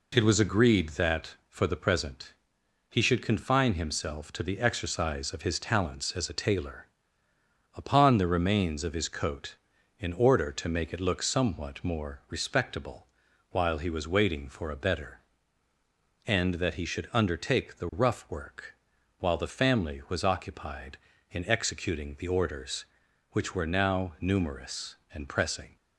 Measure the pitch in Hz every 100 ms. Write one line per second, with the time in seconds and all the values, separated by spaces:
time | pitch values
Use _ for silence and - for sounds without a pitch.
0 | _ - 107 101 95 95 123 101 78 -
1 | 85 80 - - _ - 92 78 - 87
2 | 73 67 - _ _ _ _ _ _ 123
3 | 107 117 - 101 - 135 131 87 80 -
4 | 80 76 73 - - 98 120 - - -
5 | 82 71 67 80 92 - - 110 82 69
6 | - - - - - 95 71 - - _
7 | _ _ _ _ _ _ _ - - 139
8 | 143 113 87 87 90 104 87 76 85 82
9 | 78 - 87 69 - - _ _ _ _
10 | 87 87 120 120 73 73 85 82 80 87
11 | 90 85 - 135 123 80 71 73 90 82
12 | 73 69 _ 80 - 139 - - 71 62
13 | _ _ _ _ _ 95 87 78 87 80
14 | 78 98 104 76 71 - 82 73 95 80
15 | 67 - _ _ _ _ _ _ _ _
16 | _ _ - 98 90 85 87 85 85 -
17 | 85 117 101 80 - 123 - - 87 82
18 | 123 - - 80 - - - _ _ _
19 | _ _ 90 82 82 - 131 123 78 71
20 | - 87 98 92 - - 76 69 67 -
21 | _ _ _ 87 90 113 - - - 76
22 | 73 71 87 90 82 71 65 - - _
23 | _ _ _ 107 - 95 82 92 98 92
24 | 92 - 87 98 80 65 - - - -
25 | _ - 71 - 87 - 73 _ _